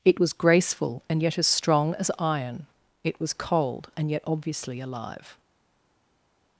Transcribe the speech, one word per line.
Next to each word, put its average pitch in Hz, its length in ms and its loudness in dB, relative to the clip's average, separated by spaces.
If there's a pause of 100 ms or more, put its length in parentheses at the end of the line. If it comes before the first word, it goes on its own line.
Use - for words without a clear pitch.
It 185 160 6
was 175 140 2
graceful 165 760 2
and 160 120 2
yet 160 160 0
as 170 100 2
strong 156 480 2
as - 220 -4
iron; 143 500 -4 (360)
it - 160 -4
was 156 140 -4
cold, 139 640 -2
and 156 120 -2
yet 151 160 -4
obviously 151 540 -6
alive. 120 580 -12 (1200)